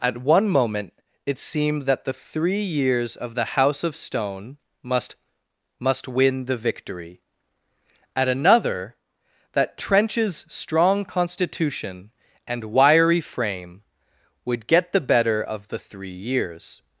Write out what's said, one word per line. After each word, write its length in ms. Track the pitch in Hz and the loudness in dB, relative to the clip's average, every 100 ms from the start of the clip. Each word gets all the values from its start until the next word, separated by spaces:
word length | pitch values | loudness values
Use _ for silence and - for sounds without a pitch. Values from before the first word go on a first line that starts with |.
At 140 | 123 120 | -2 -2
one 320 | 127 170 214 | 4 4 4
moment 440 | 151 117 107 101 _ _ _ - | 2 2 -2 -8 _ _ _ -4
it 100 | 135 | 0
seemed 480 | - 151 151 151 | 0 0 0 0
that 200 | 135 127 | 0 0
the 80 | - | -2
three 480 | - - 156 170 202 | -8 -8 -2 0 0
years 540 | 202 151 131 123 120 | -2 0 2 2 -2
of 200 | - 120 | -4 -6
the 100 | 117 | -4
House 380 | 113 - 139 143 | -2 2 2 2
of 120 | 170 | -2
Stone 640 | - - 123 104 95 107 143 _ _ | -2 -2 -2 -4 -8 -12 -16 _ _
must 340 | 127 123 - - _ _ _ _ _ _ | -2 -2 -2 -8 _ _ _ _ _ _
must 280 | 127 131 - | 0 0 0
win 380 | 127 135 131 | 2 2 2
the 120 | 127 123 | -4 -2
victory, 640 | 113 - - 90 85 90 _ _ _ _ _ _ _ _ _ | -2 -4 -10 -10 -12 -16 _ _ _ _ _ _ _ _ _
at 120 | - 127 | -2 0
another 680 | 127 160 226 143 95 101 _ _ _ _ _ _ | 2 4 4 4 -4 -8 _ _ _ _ _ _
that 240 | 143 131 - | -2 -2 -4
Trench's 680 | - 196 220 - 220 - - | 2 2 2 0 0 -2 -2
strong 580 | - - 160 180 202 | -4 0 2 4 2
constitution 1040 | 202 180 175 - 180 - 156 - 101 92 104 _ _ _ - | -2 -2 -2 -2 -4 -2 -4 -2 -8 -10 -18 _ _ _ -8
and 240 | 120 107 | -8 0
wiry 500 | 117 143 160 165 170 | 4 6 6 4 2
frame 600 | - - 110 92 87 90 _ _ _ _ _ _ | -2 -4 -4 -4 -10 -18 _ _ _ _ _ _
would 220 | - 120 | -4 -4
get 260 | - 165 180 | 2 2 4
the 100 | 190 | -2
better 400 | 139 123 113 107 | 2 2 2 -2
of 260 | 107 107 101 | -4 -8 -8
the 120 | 113 | -10
three 380 | - 98 95 90 | -10 -12 -10 -8
years. 640 | 107 131 92 82 - - _ _ | -4 -4 -4 -8 -12 -14 _ _